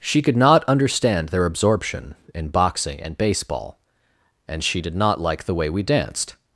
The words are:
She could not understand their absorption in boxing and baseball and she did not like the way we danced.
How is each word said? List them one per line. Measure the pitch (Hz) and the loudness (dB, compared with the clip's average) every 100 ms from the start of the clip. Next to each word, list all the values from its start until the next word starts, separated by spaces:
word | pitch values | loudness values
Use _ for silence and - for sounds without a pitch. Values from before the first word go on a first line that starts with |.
She | - 151 | 2 2
could | 147 | 2
not | 120 131 165 | 4 6 6
understand | - 135 135 - 123 92 80 | 4 2 2 2 2 0 -2
their | 90 | 0
absorption | 87 80 104 107 - - 65 - - | 0 2 2 2 -2 -8 -12 -20 -14
in | 87 78 | -10 -2
boxing | 90 90 - - - | 2 2 0 -8 -8
and | 80 82 | -12 -2
baseball | 107 95 - 67 52 - _ _ _ _ _ _ - | 0 0 -4 -8 -8 -18 _ _ _ _ _ _ -10
and | 78 | -6
she | - 90 | -4 -4
did | 82 | -4
not | 87 107 80 | 0 0 2
like | 82 78 | -2 -4
the | - | -4
way | 87 78 | -2 -2
we | 90 | -2
danced. | 98 143 71 - - - _ | 0 -2 -2 -8 -10 -12 _